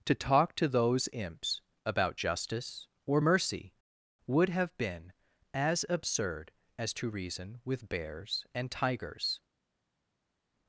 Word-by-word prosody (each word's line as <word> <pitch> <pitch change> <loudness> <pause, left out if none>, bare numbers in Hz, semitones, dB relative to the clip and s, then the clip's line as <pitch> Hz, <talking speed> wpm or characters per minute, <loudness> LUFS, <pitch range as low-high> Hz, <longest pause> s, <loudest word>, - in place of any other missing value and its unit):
To - - +5
talk 135 +6 +5
to 165 - +3
those 125 -1 +3
imps 95 -10 -3 0.2
about - - +1
justice 115 +3 -3 0.2
or 145 +2 +4
mercy 155 - +3 0.5
would 160 +9 +5
have 180 -1 -1
been 90 -6 -5 0.4
as 160 +5 +2
absurd 175 -2 -1 0.3
as - - -2
to 120 - -3
reason 100 +1 -6
with 130 -4 -4
bears 80 -4 -4
and 125 +1 -4
tigers. 130 -3 -1
125 Hz, 120 wpm, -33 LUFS, 105-150 Hz, 0.5 s, To